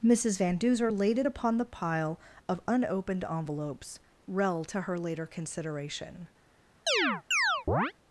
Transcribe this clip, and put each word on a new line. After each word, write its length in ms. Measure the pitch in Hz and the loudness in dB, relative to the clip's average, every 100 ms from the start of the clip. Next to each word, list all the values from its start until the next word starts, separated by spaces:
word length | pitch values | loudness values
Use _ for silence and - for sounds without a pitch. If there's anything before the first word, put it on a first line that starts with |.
Missus 360 | 226 233 226 190 | 6 6 4 2
Van 180 | 180 180 | 2 2
Duser 340 | 240 240 233 | 2 4 2
laid 300 | 208 202 226 | 2 2 2
it 80 | |
upon 320 | 269 - 233 226 | 0 0 0 0
the 80 | |
pile 560 | 240 - 170 160 156 170 - - - | -2 -4 -2 0 -2 -4 -12 -12 -4
of 100 | 180 - | -4 2
unopened 560 | 247 247 190 185 185 | 2 2 -2 -2 -4
envelopes, 760 | - 165 151 147 151 131 - - _ _ - | -2 -4 -4 -4 -6 -8 -14 -18 _ _ -4
rel 360 | 190 196 170 156 | 0 2 0 -4
to 160 | 202 | -4
her 160 | 185 175 | -2 -4
later 280 | 170 160 160 | -4 -6 -6
consideration. 1000 | - 160 - 160 147 147 - - - 170 _ _ _ _ _ 622 480 302 185 - 1077 932 587 - 160 262 - _ | -8 -8 -6 -6 -6 -8 -8 -10 -14 -18 _ _ _ _ _ 0 2 2 -2 0 2 4 2 0 0 0 -4 _